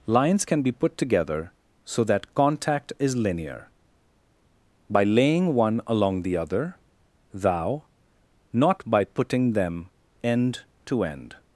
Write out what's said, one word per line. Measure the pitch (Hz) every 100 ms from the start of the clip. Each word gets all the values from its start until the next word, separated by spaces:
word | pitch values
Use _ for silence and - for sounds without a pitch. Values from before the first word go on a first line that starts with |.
Lines | - 117 147 196
can | - 156
be | 127
put | 123 165 -
together | 143 98 78 78 85 _ _ _
so | - -
that | 110 101 -
contact | - 143 151 - 143 - -
is | 139
linear | 127 107 85 76 58 - _ _ _ _ _ _ _ _ _ _ _ _
by | 101
laying | 104 110 139 165 180
one | 123 110 113 -
along | 110 98 92
the | 90
other, | 87 80 95 165 - _ _ _ _ _
thou | 98 95 87 85 143 _ _ _ _ _ _ _
not | 117 156 190
by | 117 110
putting | 98 - 123 127 127
them | 107 87 85 87 _ _ _
end | 120 120 127 120 - _
to | - 123
end.? | 87 69 58 - _